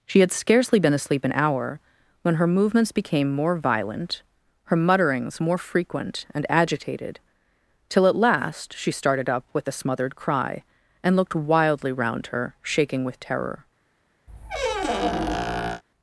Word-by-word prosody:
She 195 - +5
had 185 -1 +6
scarcely 235 +2 +4
been 155 -6 +4
asleep 145 -1 -1
an 130 - +1
hour 140 0 0 0.4
when 170 -1 +2
her 170 +1 +3
movements 210 +5 +3
became 150 -9 0
more 150 +6 0
violent, 130 - -2 0.4
her 175 - +1
mutterings 165 -6 +2
more 170 +2 +1
frequent 175 -4 -4
and 150 0 -4
agitated, 160 -3 0 0.7
till 190 -1 +5
at - - +5
last 235 +5 +1
she - - -2
started 135 -2 0
up 125 0 -1
with 150 -3 -3
a 135 - -3
smothered 130 0 -3
cry, - - -2 0.4
and 180 +1 +4
looked 185 -2 +1
wildly 155 -3 +2
round 125 -2 -3
her, 120 - -5
shaking 135 -4 0
with 130 0 -7
terror. - - -6
155 Hz, 140 wpm, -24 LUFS, 135-180 Hz, 0.7 s, had